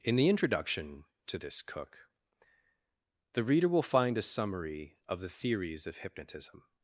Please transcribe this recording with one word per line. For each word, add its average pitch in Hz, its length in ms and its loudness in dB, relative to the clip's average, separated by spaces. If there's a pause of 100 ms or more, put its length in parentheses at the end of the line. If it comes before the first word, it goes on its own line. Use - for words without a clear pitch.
In 117 120 4
the 135 140 6
introduction 80 720 0 (240)
to - 100 -6
this - 260 -8
cook - 460 -12 (1300)
the 120 100 2
reader 156 240 4
will 170 140 4
find 123 340 4
a 107 60 0
summary 82 760 -4 (100)
of 90 140 -4
the 92 80 -8
theories 90 580 -4
of 82 120 -8
hypnotism. - 680 -12 (200)